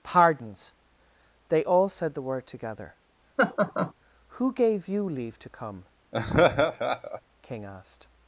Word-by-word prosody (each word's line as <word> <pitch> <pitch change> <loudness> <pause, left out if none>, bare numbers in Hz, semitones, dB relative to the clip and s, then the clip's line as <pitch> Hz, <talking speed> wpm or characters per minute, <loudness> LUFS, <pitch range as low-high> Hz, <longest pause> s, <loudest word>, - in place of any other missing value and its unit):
"Pardons!" 145 - +3 0.8
They 160 - +3
all 185 +1 +5
said 170 -6 -4
the 145 - -7
word 130 -1 -5
together. 115 -4 -11 1.4
"Who 260 +1 +1
gave 225 -7 +2
you 200 +1 -2
leave 125 -8 -8
to - - -14
come?" 100 -5 -13 1.6
King 110 -4 -11
asked. 95 -2 -14
145 Hz, 110 wpm, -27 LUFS, 115-185 Hz, 1.6 s, all